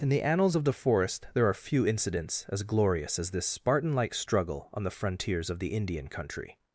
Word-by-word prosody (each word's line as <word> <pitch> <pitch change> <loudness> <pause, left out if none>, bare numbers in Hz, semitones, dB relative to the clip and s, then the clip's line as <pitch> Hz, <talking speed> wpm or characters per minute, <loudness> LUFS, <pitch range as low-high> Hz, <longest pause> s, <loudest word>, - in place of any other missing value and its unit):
In 140 - +1
the 140 +1 +3
annals 170 +4 +4
of 160 - +2
the 140 - +4
forest 95 -6 +1
there 120 -4 +5
are 95 - +3
few 135 -5 0
incidents 90 -7 -1
as 100 +1 -2
glorious 100 -8 +1
as 85 +1 -3
this 90 -2 -1
Spartan 155 -4 +1
like 120 -4 0
struggle 70 0 -1
on 105 - -5
the 90 - -1
frontiers 90 -4 -3
of 90 -1 -4
the 90 0 -4
Indian 90 -10 -3
country. - - -9
100 Hz, 215 wpm, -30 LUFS, 90-130 Hz, -, there